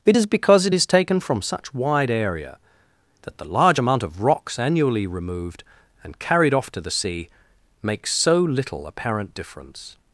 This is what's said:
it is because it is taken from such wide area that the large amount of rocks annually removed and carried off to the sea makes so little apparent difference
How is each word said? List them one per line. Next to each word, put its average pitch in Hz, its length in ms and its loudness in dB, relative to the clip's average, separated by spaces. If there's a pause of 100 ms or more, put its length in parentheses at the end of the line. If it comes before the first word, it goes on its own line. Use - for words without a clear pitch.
it 214 120 8
is 220 100 4
because 202 400 6
it 185 80 2
is 180 140 2
taken 185 340 2
from 120 220 -2
such - 320 -8
wide 139 380 0
area 85 460 -4 (680)
that - 160 -16
the 76 60 -14
large 139 340 2
amount 127 260 2
of 82 180 -8
rocks - 380 0
annually 127 480 0
removed 87 560 -8 (400)
and - 160 -18
carried 165 340 2
off 135 180 -2
to 95 100 -8
the 80 100 -8
sea 87 380 -6 (520)
makes 107 320 -4
so 170 260 2
little 131 480 -2
apparent 107 460 -6
difference - 640 -16 (160)